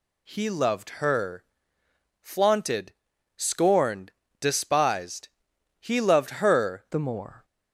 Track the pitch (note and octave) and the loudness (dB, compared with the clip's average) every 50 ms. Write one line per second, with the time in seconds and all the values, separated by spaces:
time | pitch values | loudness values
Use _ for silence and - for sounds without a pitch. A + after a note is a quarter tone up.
0 | _ _ _ _ _ - - G3+ G#3+ A3 G3 D#3 C3+ A#2 G#2+ F#2+ - - - - | _ _ _ _ _ -12 -8 -6 -6 -4 -2 0 0 0 0 -2 -6 -18 -10 -4
1 | D3 D3 C#3 A#2+ G2+ F2+ F2+ F2+ _ _ _ _ _ _ _ _ _ _ _ _ | -2 0 0 0 -2 -6 -8 -14 _ _ _ _ _ _ _ _ _ _ _ _
2 | _ _ _ _ _ - - F#3 G3 G#3 G#3+ G#3+ - - B2 G#2 F#2+ - _ _ | _ _ _ _ _ -10 0 2 4 4 4 2 0 -4 -4 -4 -4 -10 _ _
3 | _ _ _ _ _ _ _ - - - - - E3 F#3 G3+ F3+ C#3+ A#2 G#2 G2 | _ _ _ _ _ _ _ -8 -8 -8 0 2 4 4 4 4 2 0 -4 -8
4 | F#2+ F#2+ _ _ _ _ _ _ - C#3+ C3+ - - _ C#3+ D3+ D3+ C3 G#2+ F#2 | -12 -20 _ _ _ _ _ _ -4 -2 -2 -2 -2 _ 2 2 2 2 0 -2
5 | F2+ F2 - - - _ _ _ _ _ _ _ _ _ _ _ - - A#3 B3 | -6 -10 -14 -16 -16 _ _ _ _ _ _ _ _ _ _ _ -6 -2 -2 0
6 | A3+ G3 E3+ D3 C#3 - - - G3 G#3 F3 B2+ A2 F#2+ F#2 G2 _ _ - D#3 | 4 4 4 4 4 -2 -8 0 2 4 4 4 2 -2 -6 -10 _ _ -6 -4
7 | D3+ C3+ A#2 G2+ G2 - - - _ _ _ _ _ _ | -4 -4 -6 -8 -10 -14 -18 -20 _ _ _ _ _ _